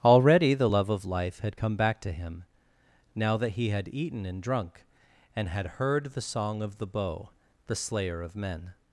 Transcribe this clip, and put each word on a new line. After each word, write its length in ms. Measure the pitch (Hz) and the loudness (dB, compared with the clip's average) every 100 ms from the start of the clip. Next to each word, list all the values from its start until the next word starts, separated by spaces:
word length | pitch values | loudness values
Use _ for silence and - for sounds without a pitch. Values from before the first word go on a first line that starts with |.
Already 500 | 120 127 135 175 160 | 10 8 8 6 6
the 160 | 135 120 | 4 4
love 220 | 101 98 | 4 2
of 160 | 104 | -2
life 360 | 98 90 90 - | -2 -2 -2 -4
had 180 | 110 - | -8 -2
come 200 | 113 104 | -2 2
back 260 | 110 110 | 0 0
to 120 | - | -8
him, 320 | 78 117 85 90 _ _ _ _ _ _ | -8 -10 -10 -16 _ _ _ _ _ _
now 220 | 110 110 110 | -2 0 0
that 140 | 117 | -2
he 200 | 98 113 | -2 -2
had 180 | 101 95 | -2 -4
eaten 380 | 135 165 123 95 | -6 -6 -6 -6
and 160 | 92 | -6
drunk, 420 | 101 127 85 - _ _ _ _ _ - | -4 -4 -4 -12 _ _ _ _ _ -6
and 120 | 95 | -4
had 180 | 95 90 - | -4 -6 -4
heard 340 | 135 147 143 | 0 0 -2
the 100 | 131 | -8
Song 400 | - 117 104 107 | -6 -4 -4 -4
of 160 | 104 101 | -8 -8
the 80 | 101 | -8
Bow, 440 | 107 95 80 104 _ _ _ - | -4 -4 -6 -12 _ _ _ -8
the 80 | 110 | -8
Slayer 440 | - 107 92 85 | -4 -4 -4 -4
of 160 | 85 104 | -8 -6
Men. 380 | 98 80 87 - _ | -6 -6 -10 -18 _